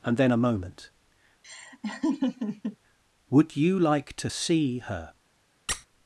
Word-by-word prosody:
And 120 -1 0
then, 130 -2 +6
a 120 - +3
moment," 110 -7 -1 2.4
Would 155 +4 +6
you 175 +7 +3
like 150 -4 +2
to - - -4
see 150 -7 +1
her?" 90 -9 -9
130 Hz, 100 wpm, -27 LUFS, 120-155 Hz, 2.4 s, then